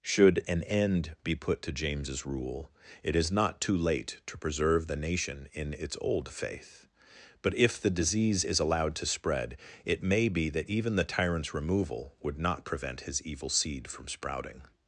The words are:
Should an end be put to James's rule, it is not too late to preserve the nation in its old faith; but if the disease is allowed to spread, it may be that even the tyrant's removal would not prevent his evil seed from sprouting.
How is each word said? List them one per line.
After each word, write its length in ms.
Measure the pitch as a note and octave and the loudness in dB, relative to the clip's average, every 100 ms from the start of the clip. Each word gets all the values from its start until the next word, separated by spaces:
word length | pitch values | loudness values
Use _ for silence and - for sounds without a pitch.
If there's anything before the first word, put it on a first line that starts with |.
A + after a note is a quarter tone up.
Should 420 | - - G2 F2 - | 0 8 8 8 0
an 160 | E2+ | -2
end 520 | - G#2 G#2 F#2 D#2 D2+ | 2 2 4 2 0 -6
be 120 | E2 | -4
put 260 | D2+ - D2 | -2 -2 -2
to 100 | - | -4
James's 540 | C#2+ D2+ C#2+ C2 C2 | -4 -2 -2 -4 -6
rule, 460 | C#2+ C#2 B1+ C2 C#2+ _ - - | -4 -4 -4 -8 -10 _ -20 -6
it 120 | - | 0
is 160 | E2 E2 | 2 2
not 300 | G2 G2+ - | 2 2 0
too 160 | - F#2 | 0 2
late 420 | E2 C#2+ - - | 4 2 -2 -12
to 120 | - - | -14 -8
preserve 500 | D#2 C#2+ D#2 E2 D#2+ | -6 0 4 4 2
the 80 | |
nation 520 | D2 D2+ F2 - C#2 C#2 | -4 -2 -2 -2 -8 -10
in 200 | - D2 | -8 -6
its 240 | D2 - - | -6 -8 -4
old 260 | - F2+ C2 | 0 0 -2
faith; 580 | - - - - - - _ - - - - | -8 -8 -8 -14 -20 -20 _ -20 -20 -20 -2
but 140 | G2 | -2
if 240 | F#2+ A#2+ - | 4 4 4
the 100 | G#2 | 0
disease 540 | F2+ - G#2+ A2 F#2+ | 2 0 2 2 2
is 180 | - D#2+ | 0 0
allowed 360 | D#2 E2 D#2 | 2 2 0
to 100 | D#2 | -2
spread, 520 | - - E2 C#2 B1 C2+ - - | -4 -2 -2 -2 -4 -10 -16 -10
it 160 | - E2+ | -2 0
may 280 | F#2 G#2 A2+ | 2 4 2
be 200 | E2 D#2 | 2 0
that 200 | D#2 D#2 | -2 -2
even 260 | G#2+ A2+ | -2 2
the 80 | G2 | 0
tyrant's 500 | E2 - F2+ E2 D2+ | 0 2 2 0 -2
removal 640 | D#2 D2+ G2 D#2+ A#1 C2+ _ | -4 0 0 0 -4 -8 _
would 180 | D2 C#2+ | -6 -2
not 260 | E2+ C#2+ | -2 -2
prevent 360 | - D2 C#2 C2 | -4 -6 -6 -8
his 200 | - C#2 | -6 -6
evil 260 | D#2+ C#2+ C2+ | -8 -8 -2
seed 380 | - D#2+ C2+ - | -2 -2 -6 -10
from 200 | - - | -14 -12
sprouting. 560 | - C#2 C2+ - B1+ - _ | -8 -6 -6 -8 -14 -20 _